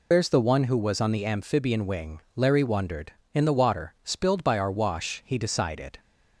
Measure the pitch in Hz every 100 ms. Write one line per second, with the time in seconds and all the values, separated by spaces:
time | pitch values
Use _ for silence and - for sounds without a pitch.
0 | _ 175 170 143 117 135 127 127 104 95
1 | 110 110 101 107 - 151 127 110 98 92
2 | 78 78 _ - 127 143 131 104 92 78
3 | 76 _ _ 151 151 131 127 92 - _
4 | - - 185 190 143 110 98 98 107 82
5 | - - _ 127 110 - 85 76 67 -
6 | _ _ _ _